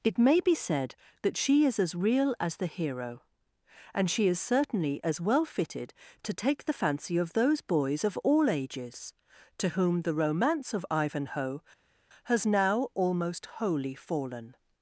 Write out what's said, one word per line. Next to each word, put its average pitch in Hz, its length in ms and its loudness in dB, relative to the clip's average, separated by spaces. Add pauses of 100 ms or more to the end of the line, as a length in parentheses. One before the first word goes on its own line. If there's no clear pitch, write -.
It 208 140 2
may 269 220 6
be 349 160 4
said 139 400 -2 (260)
that 185 160 0
she 285 260 4
is 269 140 2
as 180 160 0
real 240 460 2
as 170 180 -4
the 180 140 -4
hero, 123 500 -6 (720)
and 190 160 0
she 214 160 0
is 180 140 2
certainly 190 640 0
as 156 180 -2
well 247 240 2
fitted 131 480 -6 (300)
to 214 100 -6
take 269 320 -4
the - 140 -4
fancy 156 380 -2
of 170 160 -2
those 277 280 2
boys 147 420 0
of 208 140 -2
all 294 320 2
ages 131 640 -6 (440)
to 190 120 0
whom 175 320 2
the 160 140 -2
romance 180 580 0
of 180 180 -4
''Ivanhoe" 147 680 -2 (640)
has 240 220 0
now 208 480 2
almost 180 520 -2 (120)
wholly 143 380 -2
fallen. 127 600 -6 (260)